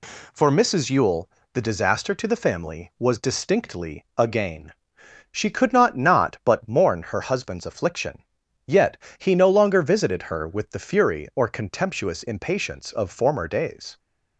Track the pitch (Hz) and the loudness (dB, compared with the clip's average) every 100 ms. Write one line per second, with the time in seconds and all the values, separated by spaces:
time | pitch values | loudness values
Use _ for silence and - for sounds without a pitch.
0 | - - - - 147 147 233 190 123 135 | -18 -20 -20 0 4 4 2 0 0 2
1 | 107 82 92 _ _ 127 110 98 95 107 | 2 0 -6 _ _ -4 -4 0 2 2
2 | - 202 208 233 160 90 80 80 87 _ | -2 -4 -4 -2 -2 -2 -8 -12 -14 _
3 | 120 120 135 - - 214 - 90 82 73 | 0 0 -2 -4 -2 -2 -2 -10 -10 -10
4 | _ - 117 110 95 78 78 - _ _ | _ 0 0 0 -4 -8 -18 -20 _ _
5 | - - _ - 214 - 254 247 240 131 | -20 -20 _ -4 -4 0 2 4 4 4
6 | 147 156 85 - - 110 - 127 180 87 | 4 4 2 0 2 2 2 2 2 2
7 | 82 101 - 131 123 92 85 - 170 - | -4 -8 -4 -4 -4 -10 -10 -4 -4 -4
8 | 80 69 _ _ _ _ - 185 120 - | -10 -10 _ _ _ _ 0 2 2 -2
9 | - - - 180 190 196 208 196 143 208 | -20 -4 0 4 6 6 4 2 2 0
10 | 156 90 - 82 80 101 - - - 196 | 0 -4 -4 -6 -4 -6 -8 -10 -2 2
11 | 156 78 76 - 113 - 104 - 190 - | 2 0 -6 -2 -2 -2 -8 -4 -4 -2
12 | 101 80 - 104 - 196 - 69 - - | -6 -6 -8 -8 -4 -4 -4 -10 -10 -6
13 | 98 - 123 143 82 110 156 - - - | -6 0 0 0 -4 -4 -4 -8 -20 -20
14 | _ _ _ | _ _ _